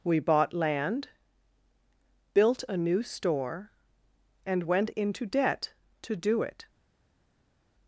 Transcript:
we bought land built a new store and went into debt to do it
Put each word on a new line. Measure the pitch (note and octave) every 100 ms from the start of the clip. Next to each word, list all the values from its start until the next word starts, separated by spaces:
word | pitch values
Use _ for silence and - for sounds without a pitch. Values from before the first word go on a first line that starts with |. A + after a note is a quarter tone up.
we | F3 D#3+
bought | - D3+ D3+
land | F3 D#3+ C#3+ D3 B3 - _ _ _ _ _ _ _ _ _ _ _ _
built | G3 A3 B3+ -
a | F#3
new | E3+ F#3
store | A#3+ - F3+ D3 B2+ E3 G#3 _ _ _ _ _ _ _
and | G3 F#3
went | E3 F3+ G#3+
into | - G#3 G3
debt | G#3 C4+ A#3+ - - _ _ _
to | -
do | G3 G3+ A3+
it | C3+ - - _ _ _ _ _ _ _ _ _ _ _